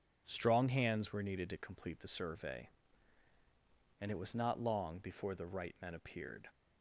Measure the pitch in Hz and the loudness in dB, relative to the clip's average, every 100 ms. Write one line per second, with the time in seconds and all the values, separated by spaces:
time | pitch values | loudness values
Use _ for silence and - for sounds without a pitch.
0 | _ _ - - 117 117 131 131 120 110 | _ _ -8 2 6 8 6 4 4 4
1 | 104 104 101 95 90 80 - 92 90 78 | 0 -2 -2 -2 -2 -4 -8 -8 -8 -6
2 | - - 87 78 76 62 60 - _ - | -6 -2 -2 -2 -6 -6 -10 -20 _ -20
3 | _ - _ _ _ _ _ - _ _ | _ -20 _ _ _ _ _ -20 _ _
4 | 101 92 92 117 117 - 117 104 85 85 | -2 0 0 2 2 2 2 2 0 -4
5 | 92 - 101 92 87 92 87 - 90 85 | -8 -4 -4 -4 -4 -4 -4 -6 -8 -8
6 | - 87 67 55 - _ _ _ | -8 -8 -8 -10 -16 _ _ _